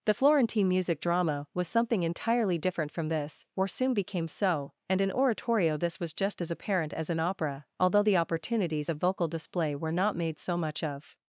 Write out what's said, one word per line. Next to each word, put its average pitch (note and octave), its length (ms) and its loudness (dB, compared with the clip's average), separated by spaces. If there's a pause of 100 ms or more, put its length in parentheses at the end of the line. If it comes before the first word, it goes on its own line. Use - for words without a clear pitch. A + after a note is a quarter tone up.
The G#3 100 2
Florentine A#3 560 4
music F3+ 320 0
drama E3+ 520 0
was F3 140 -2
something A3+ 380 0
entirely G3 520 0
different D#3+ 360 -2
from D#3 160 -2
this, D3+ 360 -4 (120)
or F#3+ 100 0
soon B3+ 260 0
became F#3 360 -2
so, D3+ 420 -2 (180)
and F#3+ 120 2
in G3 100 2
oratorio A3 680 2
this E3+ 220 -2
was E3+ 140 -4
just - 280 -4
as E3 120 -2
apparent E3 400 -2
as D#3+ 160 -4
in E3 100 0
opera, D#3 480 -2 (140)
although F#3 220 4
the G3 140 4
opportunities E3 720 0
of D3+ 120 -2
vocal F3+ 280 0
display D#3 480 -2
were D#3+ 160 -4
not F3+ 240 0
made E3 220 -2
so - 180 -4
much E3 280 -2
of. C#3+ 340 -8 (180)